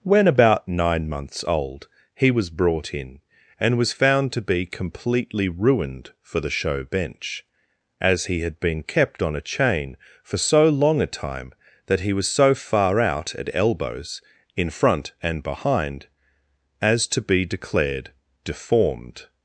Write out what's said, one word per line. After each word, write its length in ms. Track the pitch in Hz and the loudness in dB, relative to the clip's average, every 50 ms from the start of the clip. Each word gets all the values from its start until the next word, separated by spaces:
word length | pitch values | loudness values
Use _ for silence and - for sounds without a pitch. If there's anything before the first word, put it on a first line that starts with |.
| _ | _
When 240 | 185 196 208 202 | 4 4 6 6
about 400 | 180 139 123 120 113 107 - _ | 6 6 8 6 6 6 4 _
nine 400 | - 90 87 85 85 85 82 80 | -4 -2 0 2 2 2 0 -2
months 380 | 78 76 71 71 67 - - - | -4 -4 -6 -6 -8 -10 -8 -4
old 420 | - 85 78 69 67 67 71 - _ _ _ _ _ _ | -2 -2 -2 -2 -4 -8 -14 -18 _ _ _ _ _ _
he 160 | - 131 131 | 2 2 2
was 180 | 123 117 98 85 | 4 2 0 -2
brought 460 | 80 80 90 85 82 80 - - - | 0 2 2 2 2 0 -4 -6 -8
in, 260 | 73 67 65 67 69 _ _ _ _ _ _ _ _ | -10 -10 -10 -16 -20 _ _ _ _ _ _ _ _
and 180 | - 117 123 | 0 2 2
was 160 | 120 120 - | 2 0 -2
found 400 | - - 131 135 135 139 139 131 | 0 2 2 2 4 2 0 -2
to 80 | - 120 | -4 -6
be 240 | 98 - 92 87 92 | -2 0 0 0 0
completely 880 | - - - 95 85 - - - 120 120 123 117 _ - 107 98 92 | -4 -6 -6 -6 -6 -6 -6 -4 -2 -2 -2 -2 _ -2 -2 -2 -2
ruined 640 | 85 87 104 131 139 104 78 67 65 65 64 - _ _ | -2 2 2 2 2 2 -2 -4 -6 -12 -16 -20 _ _
for 180 | _ - - 85 | _ -6 -4 -4
the 80 | 73 71 | -2 -2
show 360 | - - - 82 71 69 67 | -6 -4 -2 -2 -4 -4 -4
bench, 600 | - - 95 87 69 - _ - - - - _ _ _ _ _ _ _ _ _ _ _ _ | -4 -4 -4 -4 -4 -8 _ -12 -12 -12 -12 _ _ _ _ _ _ _ _ _ _ _ _
as 240 | 90 95 92 90 - | 2 2 2 2 0
he 160 | - 90 82 | -4 -4 -2
had 180 | 82 85 78 _ | -4 -6 -6 _
been 220 | - 85 80 78 | -2 -2 -2 -2
kept 400 | 76 - - 165 143 - _ - | -6 -4 0 0 0 0 _ -4
on 140 | 95 80 76 | -2 -2 -2
a 60 | 73 | -4
chain 560 | - - - - 139 123 98 78 71 67 62 _ - - - _ _ | -6 -8 -4 -2 0 0 0 -2 -4 -6 -12 _ -20 -20 -20 _ _
for 140 | - - 98 | -8 -6 -4
so 320 | - - 156 151 156 160 | 0 2 4 6 6 4
long 320 | 147 135 143 151 160 143 | 4 4 2 2 2 2
a 40 | 90 | -2
time 460 | - - - - 73 67 65 65 65 - _ _ _ _ _ _ | -2 -4 -10 -8 -8 -8 -8 -12 -14 -18 _ _ _ _ _ _
that 140 | - 98 87 | -2 -2 0
he 140 | 90 101 98 | 0 -2 -2
was 140 | 98 95 - | -2 -2 -2
so 260 | - - 139 135 135 | 2 4 4 4 4
far 440 | - - - - 104 98 92 95 113 | 0 -2 -2 2 2 2 4 2 2
out 360 | 117 95 69 76 80 - - | 2 0 0 -2 -6 -8 -10
at 200 | - - - - | -8 -8 -4 0
elbows, 680 | 80 101 117 107 78 - 60 60 65 71 - - - _ _ _ _ _ _ _ | 0 2 2 0 0 -4 -6 -6 -8 -10 -12 -14 -16 _ _ _ _ _ _ _
in 140 | - 90 82 | -4 -2 -2
front 420 | - - - 127 92 73 69 - _ _ | 0 2 2 2 2 2 -4 -10 _ _
and 220 | - 85 82 78 | -6 -4 -4 -4
behind, 640 | - 76 71 - - 143 135 101 78 71 71 69 - _ _ _ _ _ _ _ _ _ _ _ _ _ _ _ | -6 -6 -8 -4 -2 -2 0 0 -2 -4 -6 -10 -14 _ _ _ _ _ _ _ _ _ _ _ _ _ _ _
as 280 | - 107 113 117 - - | 0 2 2 2 0 -2
to 120 | - 127 | -2 -4
be 240 | 104 - 95 92 92 | 0 2 2 2 2
declared 680 | 87 95 90 - - - 90 73 69 67 67 - - _ _ _ _ _ _ _ | -2 -6 -8 -8 -2 0 0 0 0 -2 -6 -10 -12 _ _ _ _ _ _ _
deformed. 840 | 82 80 - - - 120 117 101 76 65 58 60 62 - - - _ _ _ | -8 -8 -8 -2 2 4 4 4 2 0 -4 -12 -16 -18 -20 -20 _ _ _